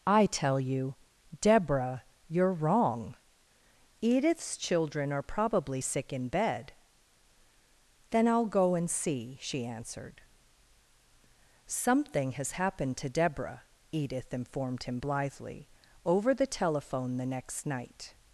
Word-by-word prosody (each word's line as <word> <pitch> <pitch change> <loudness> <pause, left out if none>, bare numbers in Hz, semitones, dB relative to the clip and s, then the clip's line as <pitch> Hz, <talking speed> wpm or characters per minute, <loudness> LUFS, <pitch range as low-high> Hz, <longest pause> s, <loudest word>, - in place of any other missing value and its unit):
"I 210 +2 +8
tell 140 -7 +1
you, 130 0 -2 0.5
Deborah, 140 - +4 0.2
you're 185 +3 +3
wrong! 185 +8 +2 0.9
Edith's 270 +9 +2
children 155 -6 0
are 140 - -1
probably 195 -10 -1
sick 135 +2 -2
in 125 -2 -4
bed!" 220 - -1 1.4
"Then 225 -1 +5
I'll 235 0 +5
go 190 -4 +4
and 170 0 0
see," 135 -7 -1
she 135 -5 -4
answered. 115 -1 -10 1.5
"Something 245 - +2
has 140 -1 -4
happened 180 -8 -2
to 140 - -5
Deborah," 145 -2 -1 0.3
Edith 140 -6 -4
informed 125 0 -5
him 125 -1 -5
blithely, 140 +1 -4 0.4
over 205 +10 +4
the 270 0 +2
telephone 140 - -2
the 130 0 -3
next 130 -1 -5
night. 130 -5 -7
145 Hz, 115 wpm, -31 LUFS, 130-195 Hz, 1.5 s, I